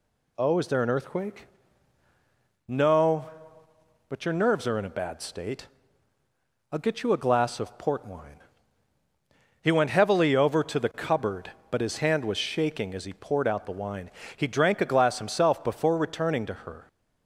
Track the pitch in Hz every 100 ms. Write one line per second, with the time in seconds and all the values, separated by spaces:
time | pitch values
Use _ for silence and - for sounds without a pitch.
0 | _ _ _ - 135 175 147 135 120 135
1 | - 180 202 - - _ _ _ _ _
2 | _ _ _ _ _ _ - 127 151 156
3 | 160 156 143 - - - _ _ _ _
4 | _ 135 170 165 220 185 123 110 98 87
5 | 90 82 - - 90 135 - _ _ _
6 | _ _ _ _ _ _ _ 156 220 220
7 | 247 165 127 123 120 - 110 - - 143
8 | 101 87 76 71 _ _ _ _ _ _
9 | _ _ _ _ _ _ 156 160 147 147
10 | 202 190 160 131 147 156 147 143 120 -
11 | - 156 113 95 - - _ 120 113 -
12 | 151 156 113 98 - - 156 - 98 92
13 | 95 - - 143 123 104 - 95 101 98
14 | 90 - - - 143 120 165 202 156 131
15 | 127 - 107 - 165 139 - - 156 165
16 | 151 - 160 143 104 92 - - - _
17 | _ _